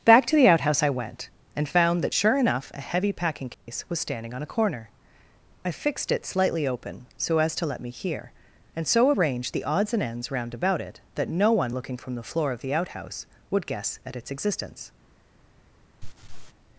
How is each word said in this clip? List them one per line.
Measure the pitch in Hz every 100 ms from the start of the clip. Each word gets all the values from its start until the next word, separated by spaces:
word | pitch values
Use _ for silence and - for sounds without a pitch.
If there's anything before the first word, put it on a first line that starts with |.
Back | - 233 262
to |
the | 311 240
outhouse | 165 139 147
I | 147
went, | 123 110 - - - _
and | - 147
found | 180 170 175
that | -
sure | - 214 277
enough | 233 123 -
a | -
heavy | 127 180 202
packing | - 170 - 127
case | - - - -
was | 127
standing | - 120 113
on | 123
a | 143
corner. | - 214 127 110 _ _ - - _ _ -
I | -
fixed | - 294 - -
it | 147
slightly | - 185 185 165
open, | 139 123 - 90 120 -
so | - 160
as | 156 -
to |
let | 156 -
me | 123
hear, | - 185 135 - - - _ - -
and | 160
so | 233 262
arranged | 254 160 123 120
the | -
odds | - 160 214
and | 220
ends | 123 120 -
round | 131 120
about | 120 180 165
it | 90 - _
that | - 139
no | 165 214
one | 220 123
looking | 123 - 127
from | -
the | 123
floor | - 165 147
of | 120
the | 131
outhouse | 147 180 95 87 - - - _
would | 196 -
guess | 110 - -
at | 127 120
its | -
existence. | 139 208 - 80 - - _ _ _ _ _ _ _ _ _ - _ - - 104 - - _ _